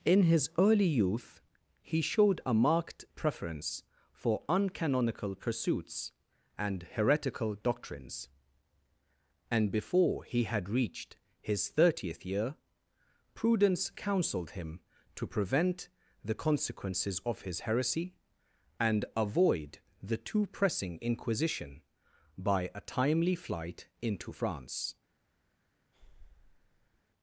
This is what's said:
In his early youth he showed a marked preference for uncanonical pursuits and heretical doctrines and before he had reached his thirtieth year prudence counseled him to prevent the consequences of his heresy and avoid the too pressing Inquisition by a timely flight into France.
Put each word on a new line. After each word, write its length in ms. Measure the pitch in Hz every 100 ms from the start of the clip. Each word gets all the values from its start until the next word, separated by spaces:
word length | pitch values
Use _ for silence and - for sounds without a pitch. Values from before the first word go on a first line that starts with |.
In 200 | - 196
his 260 | 170 165 - -
early 300 | 202 214 185
youth 540 | 139 92 113 - - _ _ _ _
he 200 | - 160
showed 400 | - - 208 180
a 120 | -
marked 500 | 110 131 165 160 - -
preference 720 | - 156 - 85 78 - - _ _ _
for 320 | _ 120 107 -
uncanonical 880 | 180 196 - 160 131 117 - 104 95
pursuits 720 | - 110 - 113 - - - _ _ _ _ -
and 300 | 101 95 87
heretical 600 | - 110 135 - - 110
doctrines 720 | 101 123 117 - 71 65 - - _ _ _ _ _ _ _ _ _ _ _ _
and 180 | 117 104
before 540 | 107 - 180 165 73
he 220 | - 120
had 240 | 104 110 92
reached 480 | 120 120 - - - _ _
his 300 | - 101 -
thirtieth 560 | - 170 - 90 82
year 300 | 90 98 120 156 _ _ _ _ _ _ _
prudence 560 | - 226 226 196 180 -
counseled 600 | - 202 196 165 95 82
him 280 | 90 82 82 _ _ _
to 140 | - -
prevent 640 | 107 95 131 180 180 - _ _ _
the 100 | 107
consequences 840 | 107 156 147 - - 98 92 101 92
of 240 | 120 113
his 180 | 95 85
heresy 540 | - 117 131 165 180 _ _ _ _ _ _ _
and 260 | 113 107 -
avoid 640 | - 107 127 185 90 73 - _ _
the 160 | 101 113
too 300 | - 214 202
pressing 500 | - 196 - 92 82
Inquisition 840 | 120 117 - 113 156 - 76 69 _ _ _ _ _ -
by 320 | 98 95 90
a 80 | 104
timely 540 | - - 135 160 170
flight 520 | 180 - 87 82 - - _
into 300 | 117 101 -
France. 680 | 80 110 76 62 - - - _ _ _ _ _ _ _ _ _ _ - - - - - _ _ _ _ _ _ _